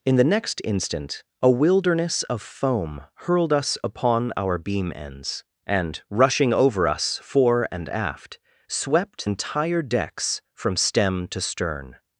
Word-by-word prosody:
In 130 Hz, -1 st, +3 dB
the 125 Hz, -, +7 dB
next 205 Hz, -, +1 dB
instant, 90 Hz, -8 st, -3 dB, 0.2 s
a 130 Hz, -, +8 dB
wilderness 170 Hz, +4 st, +3 dB
of 120 Hz, -4 st, -5 dB
foam 100 Hz, -, -3 dB
hurled 175 Hz, -3 st, +1 dB
us 145 Hz, -1 st, +1 dB
upon 120 Hz, -1 st, 0 dB
our 95 Hz, -2 st, -1 dB
beam 95 Hz, +1 st, -3 dB
ends, 70 Hz, -2 st, -8 dB, 0.2 s
and, 90 Hz, -6 st, -1 dB
rushing 130 Hz, +4 st, +4 dB
over 105 Hz, -11 st, +4 dB
us -, -, 0 dB
fore 120 Hz, -3 st, +3 dB
and 85 Hz, -3 st, -7 dB
aft, -, -, -6 dB, 0.3 s
swept 165 Hz, -, -1 dB
entire 150 Hz, -, -1 dB
decks 120 Hz, -7 st, -2 dB
from 95 Hz, -, -3 dB
stem 95 Hz, -1 st, +2 dB
to -, -, -6 dB
stern. 70 Hz, -7 st, -4 dB
120 Hz, 140 wpm, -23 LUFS, 90-145 Hz, 0.3 s, a